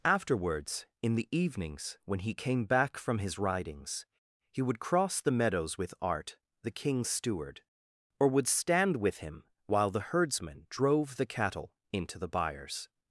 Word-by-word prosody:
Afterwards, 90 - +1 0.2
in 115 -1 +2
the 115 0 -1
evenings, 100 - -2
when 100 -1 -3
he 110 +3 -3
came 125 -2 -1
back 130 +5 +4
from 120 -4 -1
his 95 -4 -4
ridings, 90 -8 -3 0.4
he 130 - -2
would 130 0 -1
cross 180 +1 +2
the 140 -4 +2
meadows 105 -9 +1
with - - -5
Art, - - -3 0.2
the - - -4
King's 130 -5 -1
Steward, 105 -11 -2 0.6
or 140 - +8
would 140 -1 +3
stand 180 +6 +5
with - - 0
him 80 0 -12 0.2
while 105 -1 +4
the 110 -1 -3
herdsmen 110 - 0
drove 140 0 +2
the 135 - 0
cattle - - -3 0.2
into - - -4
the - - -6
byres. - - -3
115 Hz, 160 wpm, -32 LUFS, 95-140 Hz, 0.6 s, or